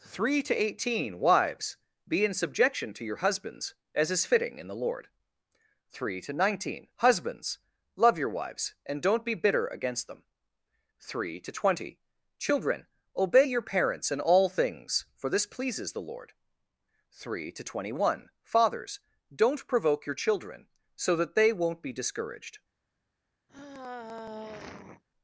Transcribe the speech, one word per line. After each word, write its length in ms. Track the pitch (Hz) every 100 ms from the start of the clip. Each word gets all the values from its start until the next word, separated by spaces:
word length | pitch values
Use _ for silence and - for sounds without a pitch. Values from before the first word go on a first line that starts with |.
Three 400 | - - 233 285
to 120 | 269
eighteen 640 | 247 214 208 240 226 123 87
Wives, 580 | 139 170 95 - - - _ _ -
be 180 | 185
in 80 | 208
subjection 600 | 180 165 135 262 - 113
to 100 | 101
your 120 | 113 104
husbands, 580 | 190 196 87 60 - _ _
as 180 | - 156
is 140 | 180
fitting 320 | - 220 - 65
in 100 | 90
the 80 |
Lord. 320 | 104 123 73 - _ _ _ _ _ _ _ _
Three 320 | - 120 92
to 120 | -
nineteen 540 | 143 196 202 147 78 - _
Husbands, 640 | 247 190 120 65 - - _ _ _
love 220 | - 233 170
your 100 | 131
wives, 480 | 90 69 - - _
and 160 | - 147
don't 220 | 180 226
be 120 | 233
bitter 320 | 202 208 139 98
against 400 | - 127 120 -
them. 180 | - _ _ _ _ _ _ _ _
Three 400 | - 127 92 85
to 100 | -
twenty 500 | - 196 180 80 - _ _ _ _
Children, 480 | - 285 151 73 - _ _
obey 300 | - 185 247
your 180 | 285 247
parents 480 | - 196 131 85 -
in 100 | 143
all 280 | 156 185 190
things, 580 | - 127 76 58 - - _
for 140 | 131
this 160 | 165 -
pleases 460 | - 262 160 98
the 100 | 107
Lord. 300 | 80 60 - _ _ _ _ _ _ _ _
Three 400 | - 123 101 78
to 120 | -
twenty 440 | - 107 98 135 190
one 220 | 92 - _
Fathers, 600 | _ 226 226 92 62 - _ _ _ 135
don't 320 | 226 294 -
provoke 400 | 240 160 147 -
your 80 | 139
children, 540 | - 196 104 62 - _ _ -
so 200 | - 165
that 180 | 170 -
they 180 | 220
won't 300 | 202 170 165
be 80 | 139
discouraged. 680 | 120 123 - 82 60 - - _ _ _ _ _ _ _ _ _ 277 285 269 254 247 226 226 220 220 220 214 - - 196 - _ _